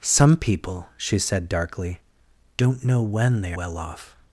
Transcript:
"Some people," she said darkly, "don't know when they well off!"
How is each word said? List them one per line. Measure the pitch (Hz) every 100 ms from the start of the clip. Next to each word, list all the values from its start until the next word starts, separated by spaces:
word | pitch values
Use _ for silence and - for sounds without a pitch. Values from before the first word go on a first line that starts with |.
"Some | - - 143
people," | 160 - 92 - 92 - _
she | - 101
said | - 95 85
darkly, | 87 82 - 90 87 _ _ _ _ _ -
"don't | 127 127
know | 123 123
when | 110 110 120 117
they | 90
well | 87 87 82
off!" | 80 80 - - _